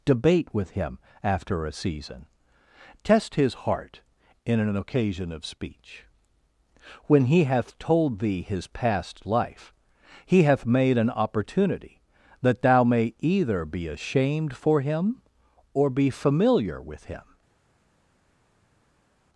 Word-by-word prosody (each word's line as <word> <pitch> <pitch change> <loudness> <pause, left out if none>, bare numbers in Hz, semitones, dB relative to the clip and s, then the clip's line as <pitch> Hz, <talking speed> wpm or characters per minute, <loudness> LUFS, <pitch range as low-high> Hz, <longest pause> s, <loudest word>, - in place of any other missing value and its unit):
Debate 155 +5 +3
with 100 -7 -4
him 65 - -6 0.2
after 80 - -2
a 75 - -7
season; 75 -1 -8 0.8
test 215 0 +3
his 135 - +2
heart - - -6 0.5
in 115 -1 +2
an 105 -1 -1
occasion 100 - -3
of 80 -2 -12
speech. - - -13 1.0
When 145 -3 +6
he 170 +8 +5
hath 130 -5 -2
told 160 -7 +1
thee 95 -3 -2
his 95 -2 -6
past - - -4
life, - - -3 0.5
he 185 0 +6
hath 140 -6 +3
made 130 +2 +3
an 115 +1 +2
opportunity 110 - -2 0.4
that 125 -2 +1
thou 130 -1 +7
may 120 -1 +2
either 160 - 0
be 85 +2 -8
ashamed 140 - -2
for 155 +3 +2
him 160 - -2 0.5
or 140 0 +2
be 140 +2 +2
familiar 155 - +1
with - - -16
him. - - -15
130 Hz, 125 wpm, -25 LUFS, 105-155 Hz, 1.0 s, thou